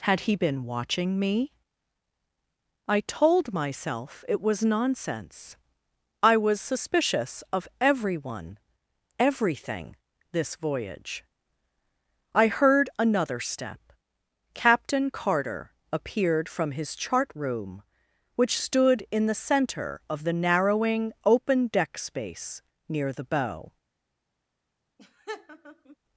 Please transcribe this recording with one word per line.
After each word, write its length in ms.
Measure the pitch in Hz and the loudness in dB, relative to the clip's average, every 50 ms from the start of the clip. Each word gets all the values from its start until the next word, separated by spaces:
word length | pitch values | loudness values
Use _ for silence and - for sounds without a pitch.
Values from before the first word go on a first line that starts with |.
| - | 2
Had 160 | - 190 185 | 0 0 0
he 140 | - - 208 | 2 -2 0
been 300 | 180 185 156 139 135 123 | 0 0 -2 -2 -2 -6
watching 540 | 117 120 120 120 - - 180 180 185 190 190 | -4 -4 -6 -4 -4 -4 -2 -2 -2 0 0
me? 320 | 196 196 202 226 262 - _ _ _ _ _ _ _ _ _ _ _ _ _ _ _ _ _ _ _ _ _ _ _ _ _ _ _ | 0 0 0 0 -2 -4 _ _ _ _ _ _ _ _ _ _ _ _ _ _ _ _ _ _ _ _ _ _ _ _ _ _ _
I 140 | - 208 208 | 0 0 0
told 520 | - - - - 294 320 349 370 311 - 185 | 0 -2 0 4 4 6 6 4 2 0 -2
myself 720 | 170 147 143 135 - - 165 127 113 123 - - - - | -2 -2 -2 -4 -6 -6 -6 -4 -6 -6 -10 -16 -16 -2
it 140 | - 196 - | -2 -2 0
was 240 | 180 214 214 185 220 | 2 0 0 2 2
nonsense. 920 | 220 214 214 240 262 262 - - 160 120 110 92 - - - - - - _ _ _ _ _ _ _ _ _ _ _ _ _ - | 2 2 2 0 0 -2 -2 -4 -6 -6 -6 -8 -14 -18 -20 -20 -20 -20 _ _ _ _ _ _ _ _ _ _ _ _ _ 6
I 140 | 220 226 | 6 6
was 220 | 220 214 214 208 202 | 6 4 2 0 0
suspicious 840 | - - 262 247 - - - 349 - - - 135 120 - - - - _ - | -2 -4 -4 -4 -4 0 0 0 2 2 0 -2 -2 -4 -10 -18 -8 _ -4
of 140 | 185 - - _ _ | -4 -4 -6 _ _
everyone, 800 | 247 277 285 254 214 196 180 156 135 127 113 101 82 82 101 - _ _ _ _ _ _ _ _ _ _ _ - | 2 2 2 2 0 -4 -4 -4 -6 -8 -8 -8 -10 -12 -14 -16 _ _ _ _ _ _ _ _ _ _ _ 2
everything, 760 | 247 277 269 - 233 180 143 - - - 110 92 76 58 104 _ _ _ _ _ _ _ | 2 2 4 2 0 0 0 -2 -6 -8 -8 -8 -8 -12 -16 _ _ _ _ _ _ _
this 240 | - 170 151 - - | -2 -2 -2 -2 -6
voyage. 680 | _ 165 151 143 127 110 95 78 - 101 - - - _ _ _ _ _ _ _ _ _ _ _ _ _ _ _ _ _ _ _ _ _ _ - | _ -4 -2 -2 -2 -4 -6 -10 -12 -12 -12 -12 -12 _ _ _ _ _ _ _ _ _ _ _ _ _ _ _ _ _ _ _ _ _ _ 2
I 140 | 208 226 | 4 4
heard 420 | 220 - - 285 269 269 277 285 269 _ | 4 2 2 4 4 4 4 2 0 _
another 420 | - 233 226 208 196 160 - 127 120 | 0 0 2 2 2 0 -2 -4 -8
step. 400 | - - - - 131 104 - - _ _ _ _ _ _ _ _ _ _ _ _ _ _ _ | -6 -8 -10 -10 -10 -12 -12 -14 _ _ _ _ _ _ _ _ _ _ _ _ _ _ _
Captain 560 | - - 233 233 240 _ - 285 269 277 269 | 2 4 6 4 4 _ -2 -2 -2 -2 -2
Carter 600 | - - - 202 180 147 135 120 101 78 67 - _ _ _ _ - | -4 -4 -2 0 0 0 0 -4 -8 -8 -10 -14 _ _ _ _ -6
appeared 560 | 160 _ - - 220 196 170 160 156 160 - | -6 _ -6 -2 0 2 2 2 0 -2 -4
from 220 | - - 165 147 | -4 -4 -4 -4
his 240 | 131 147 156 - - | -4 -6 -8 -8 -8
chart 340 | - - - 262 254 277 _ - | -10 -4 0 0 0 0 _ -6
room 480 | 151 147 135 123 113 101 95 92 101 - _ _ _ _ _ _ _ _ _ _ | -6 -4 -4 -4 -4 -6 -8 -12 -14 -18 _ _ _ _ _ _ _ _ _ _
which 240 | - 247 240 - - | 0 0 0 0 -6
stood 460 | - - - 262 262 262 254 226 - _ | -4 0 2 4 4 4 4 2 0 _
in 160 | - 214 220 | 0 0 2
the 80 | 214 214 | 0 0
center 680 | - - - 294 277 269 - - - 104 73 69 - _ - | -4 0 2 2 2 2 0 -2 -6 -6 -6 -8 -10 _ -6
of 140 | 156 151 151 | -6 -2 -2
the 100 | 170 170 | -2 0
narrowing 800 | 170 175 175 175 180 190 202 208 214 226 226 220 226 226 220 - _ _ | 0 2 2 4 4 4 2 2 2 2 0 0 0 -2 -4 -8 _ _
open 420 | 202 226 254 _ - 269 254 247 | 6 6 6 _ 2 2 2 2
deck 320 | 220 - 196 160 - - - | 2 2 0 0 0 -4 -14
space 640 | - - _ 139 113 92 80 - - - - - _ _ _ _ _ - | -14 -8 _ -6 -6 -6 -10 -12 -14 -14 -14 -16 _ _ _ _ _ -6
near 240 | 160 151 139 135 127 | -4 -2 -2 -2 -4
the 120 | - 131 | -6 -4
bow. 460 | _ 160 147 131 110 85 80 - - _ _ _ _ _ _ _ _ _ _ _ _ _ _ _ _ _ _ _ _ _ _ _ _ _ _ - _ _ _ _ 392 427 403 - - 302 302 _ 294 311 _ _ 262 - _ _ _ _ | _ 0 0 0 -2 -6 -8 -12 -16 _ _ _ _ _ _ _ _ _ _ _ _ _ _ _ _ _ _ _ _ _ _ _ _ _ _ -20 _ _ _ _ -12 -12 -12 -14 -20 -20 -20 _ -20 -20 _ _ -20 -20 _ _ _ _